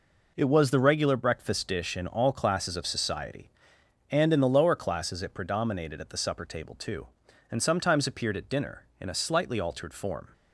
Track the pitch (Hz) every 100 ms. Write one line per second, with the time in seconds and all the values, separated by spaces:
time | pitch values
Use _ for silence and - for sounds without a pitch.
0 | _ _ _ - 139 156 139 139 135 151
1 | 147 127 123 120 - 101 - 90 82 92
2 | 90 110 131 - 107 95 - 87 - 82
3 | - 78 62 - - _ _ _ _ _
4 | _ 143 156 156 127 135 170 151 - 85
5 | - 90 92 - 90 101 117 98 80 76
6 | - - - - 85 82 73 - - 87
7 | - _ _ _ _ 117 - 175 180 151
8 | 139 - 185 175 - 139 127 - _ _
9 | 95 92 - 160 - 113 85 - 82 -
10 | 101 71 50 _ _